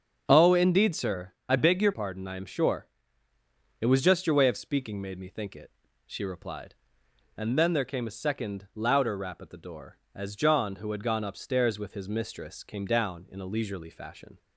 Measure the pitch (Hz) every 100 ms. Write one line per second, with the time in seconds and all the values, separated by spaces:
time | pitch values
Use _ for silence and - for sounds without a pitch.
0 | _ _ - 143 175 180 180 180 214 156
1 | 117 95 92 _ - - 151 185 208 190
2 | 101 92 95 92 95 - 156 90 - _
3 | _ _ _ _ _ _ _ _ 117 131
4 | 147 180 - 143 131 107 - 143 117 101
5 | 98 92 92 - 104 82 71 _ _ _
6 | _ - 98 87 92 76 - _ _ _
7 | _ _ _ - 110 135 170 160 123 131
8 | 117 - 151 - 110 98 98 107 113 143
9 | 123 98 95 87 90 85 90 80 69 _
10 | _ 95 101 104 151 151 104 98 107 107
11 | 113 110 104 - - 127 120 101 101 104
12 | 95 110 117 - 78 - - 104 98 117
13 | 104 87 90 95 92 107 107 95 82 -
14 | 78 - - 95 _